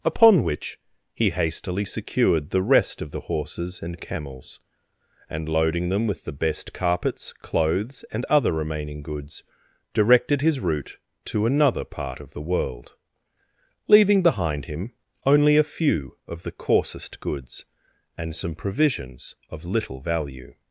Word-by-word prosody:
Upon 225 -7 +7
which 75 - -4 0.3
he 110 -3 +2
hastily 90 +3 -1
secured 80 -5 +1
the 95 - +1
rest - - +3
of 75 - -6
the - - -5
horses 85 +4 -3
and 85 +1 -7
camels, 70 -5 -7 0.7
and 80 0 -5
loading 80 +2 +1
them 100 +4 +1
with 100 - -4
the - - -4
best 75 +2 -2
carpets, 90 -1 -1
clothes, 95 - -1
and 115 +4 -3
other 150 -4 +3
remaining 75 -2 -4
goods, 75 0 -6 0.5
directed 125 +6 +4
his 155 -2 +2
route 80 - -3 0.3
to 105 0 0
another 140 +2 +3
part - - -7
of - - -13
the 75 - -7
world, 70 -7 -3 0.9
leaving 205 -2 +7
behind 80 - +1
him, 90 - -6 0.3
only 145 +2 +6
a 155 - +6
few 145 - -1
of 85 0 -9
the - - -5
coarsest - - -1
goods, 70 -4 -5 0.5
and 80 -1 -4
some 85 -1 0
provisions 100 - -1
of 80 0 -10
little 100 -6 -2
value. 70 -4 -4
85 Hz, 140 wpm, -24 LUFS, 75-115 Hz, 0.9 s, Upon